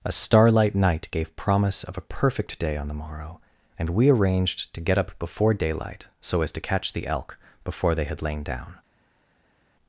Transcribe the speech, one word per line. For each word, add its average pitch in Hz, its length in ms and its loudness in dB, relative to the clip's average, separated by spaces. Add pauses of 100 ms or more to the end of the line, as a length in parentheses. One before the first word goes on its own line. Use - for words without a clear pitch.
A - 80 -4
starlight 110 600 6
night 92 380 2
gave 82 240 -4
promise 101 480 0
of - 120 -10
a - 120 -10
perfect - 500 -2
day 78 180 -2
on 73 120 -4
the 73 80 -6
morrow, 76 440 -10 (380)
and 82 120 -2
we 113 180 4
arranged 95 640 2
to - 80 -12
get 92 180 2
up 92 200 -2
before 107 340 0
daylight, 80 560 -4 (140)
so 82 220 0
as 87 80 -2
to - 80 -6
catch - 340 -4
the - 140 -6
elk 67 320 -6 (260)
before - 300 -2
they 78 100 0
had 71 160 -6
lain 76 220 -4
down. 76 340 -8 (1120)